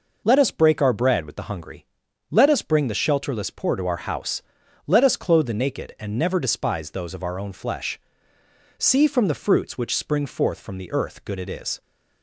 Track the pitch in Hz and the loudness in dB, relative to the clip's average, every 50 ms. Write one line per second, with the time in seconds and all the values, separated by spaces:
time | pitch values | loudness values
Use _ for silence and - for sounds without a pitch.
0 | _ _ _ _ _ 214 262 277 277 - - - 160 156 156 - 147 131 117 101 | _ _ _ _ _ 4 4 4 4 2 4 4 4 4 6 4 4 2 4 4
1 | 123 131 123 87 78 76 - - 90 - 101 85 80 78 76 73 _ _ _ _ | 2 2 2 2 0 -4 -10 -10 -6 -6 -6 -6 -6 -12 -16 -18 _ _ _ _
2 | _ _ _ _ _ _ 143 196 269 294 294 - - _ 156 151 147 120 104 - | _ _ _ _ _ _ 4 4 6 6 4 0 0 _ 0 2 2 0 -2 -2
3 | - - 147 139 - - 127 107 - - _ - - 185 131 95 92 90 87 85 | 0 0 0 0 -2 -4 -4 -4 -6 -6 _ -4 -2 -2 -2 0 -2 -2 -4 -4
4 | - 107 85 69 - - - - _ _ _ _ _ _ _ _ _ - 165 226 | -4 -6 -6 -4 -4 -6 -8 -8 _ _ _ _ _ _ _ _ _ 2 4 4
5 | 269 262 - - - - 170 160 147 117 104 104 127 139 - - 71 - - - | 4 4 0 -2 0 2 2 2 2 0 -2 -2 -2 -2 -4 -6 -12 -12 -12 -10
6 | 107 104 107 117 151 180 180 180 139 117 - - - 123 95 82 78 - - 98 | -6 -4 -2 -2 0 0 0 -2 -2 -2 -4 -2 -2 -2 -2 -2 -6 -8 -8 -8
7 | 87 85 92 87 92 87 90 95 101 101 92 - - 123 90 69 - - - _ | -6 -6 -6 -6 -6 -4 -4 -4 -6 -8 -10 -8 -6 -6 -6 -4 -6 -8 -10 _
8 | _ _ _ _ _ _ _ _ _ _ _ _ _ _ _ _ - - - 269 | _ _ _ _ _ _ _ _ _ _ _ _ _ _ _ _ -2 0 4 4
9 | 302 294 - 254 220 180 143 - - 214 185 113 - - - - 120 - - - | 2 4 2 2 0 2 -2 -2 2 2 2 2 2 -2 -6 -6 -4 -4 -4 -6
10 | - - 151 147 143 135 - - 147 107 82 - - - 95 95 95 - - 143 | -2 -2 -2 -2 -2 -4 -2 -2 0 0 0 -4 -8 -10 -8 -8 -8 -4 -2 -2
11 | 95 78 - - _ - 98 92 92 98 87 - - - - - _ _ _ _ | -2 -4 -8 -12 _ -6 -6 -4 -4 -6 -6 -8 -6 -8 -10 -10 _ _ _ _
12 | _ _ _ _ | _ _ _ _